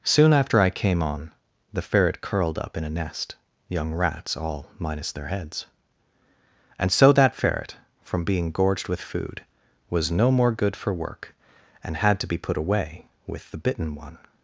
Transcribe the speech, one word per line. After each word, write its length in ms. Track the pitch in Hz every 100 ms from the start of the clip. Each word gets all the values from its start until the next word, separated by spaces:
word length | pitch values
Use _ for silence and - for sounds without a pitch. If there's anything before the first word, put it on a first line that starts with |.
Soon 300 | - - 156
after 260 | 147 131 113
I 100 | 92
came 340 | - 101 87
on 280 | 78 73 78 _ _ _ _
the 80 | -
ferret 400 | - 104 87 -
curled 360 | - 98 85 78
up 200 | - 85
in 80 |
a 60 | 78
nest 460 | 80 80 - - - _ _ _
young 260 | 87 78
rats, 420 | 80 87 78 - -
all 360 | 80 76 - -
minus 340 | 80 76 73
their 160 | 76 73
heads; 380 | 95 80 - - _ _ _ _ _ _ _ _ _ _ -
and 140 | 95
so 200 | - 135
that 240 | 139 135 -
ferret, 400 | 92 80 - - _ _
from 220 | - 90
being 260 | 87 92 85
gorged 380 | 80 95 98 -
with 120 | 87
food, 420 | - 85 82 - - _ _ _ _
was 200 | 87 78
no 220 | 85 123
more 200 | 127 123
good 240 | 113 101 -
for 180 | -
work, 420 | 87 80 - - _ _ _ _ _
and 140 | - 80
had 220 | 104 101
to 60 | 87
be 120 | 85
put 200 | - 85
away 480 | 80 104 78 78 - _ -
with 260 | 80 -
the 60 | 80
bitten 360 | 123 - 80
one. 240 | 73 69 78 - _